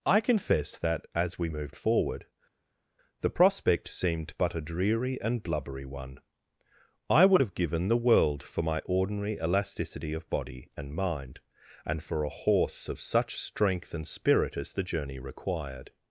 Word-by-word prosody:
I 205 - +6
confess 215 - +1
that, 85 -1 -1
as 85 +1 -1
we 85 -2 -1
moved 75 -2 -6
forward, - - 0 0.9
the - - +1
prospect - - +4
seemed 80 -3 -1
but - - +1
a 80 - -3
dreary 110 +11 -1
and 115 0 -1
blubbery 70 -5 -4
one. 65 -1 -10 0.9
I 175 +7 +9
would 185 -7 +6
have 105 -9 0
given 85 +1 -1
the 115 - +4
world 115 - +4
for - - -4
my 80 -1 0
ordinary 100 +3 -1
elasticity 85 -2 -1
of 80 0 -6
body 65 -1 -5
and 70 +1 -8
mind, 80 -9 -3 0.4
and 75 0 -2
for 75 0 -3
a 75 - -4
horse - - +2
of - - -5
such - - +1
strength 95 -4 -1
and 80 -2 -5
spirit - - +2
as 70 - -5
the 95 - -2
journey 70 -7 -4
required. 70 -1 -6
85 Hz, 160 wpm, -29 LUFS, 75-100 Hz, 0.9 s, I